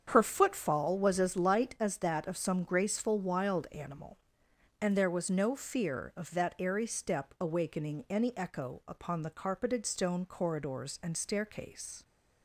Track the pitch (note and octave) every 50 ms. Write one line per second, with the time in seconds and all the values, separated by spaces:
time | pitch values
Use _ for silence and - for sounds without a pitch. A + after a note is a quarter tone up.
0 | _ - - A#3+ G#3+ - - - G4 F#4+ - - - - D3+ D3+ D3 D#3+ F#3 G3
1 | G3 G3+ F3+ F#3 F#3 F3+ - F#3 F3 F#3+ G3 A3 C4 B3+ - _ A3+ G3+ F#3 -
2 | - E3+ D#3+ D3+ - - F3 - - G3+ F#3 F#3 E3+ - F3+ F3+ G3 G#3+ - -
3 | - A3+ G#3+ G#3 F#3+ F#3 F3+ F3+ G3 G3+ F#3+ E3+ - - - D3+ C#3+ C3+ C#3 C#3
4 | - - - _ _ _ _ _ _ _ _ _ _ _ _ _ G#3+ G#3 G3+ G3
5 | G3 F3+ E3+ F3+ F3 - F#3 F#3 G3 A3+ C#4 - - - - C4 G#3 D#3+ C3 -
6 | - B1+ _ E3 D3+ - D#3+ F3 F3 E3+ - - F3+ F#3 F#3+ G#3 A#3 A3 - -
7 | - - F3+ C#3 C#3 - - _ F#3 D#3+ D#3+ F3 E3 D#3 - E3 D3+ D3+ D3 D3+
8 | - _ F#3+ G#3+ A#3+ B3 A#3+ - F3+ - - - C3+ B2 C3 - _ - D3 _
9 | - - F3 E3 D#3 D#3+ - - - F#3+ F#3+ - - A3+ B3 A#3+ G#3 - - -
10 | G3 F3 F3 F3+ F3+ - - - F3+ E3+ D#3+ D3+ D3 C#3+ C3 B2 B2+ C#3 - -
11 | - E3+ E3 - - - G#3+ G3+ G#3+ G#3+ - - - - - - - - - -
12 | - _ _ _ _ _ _ _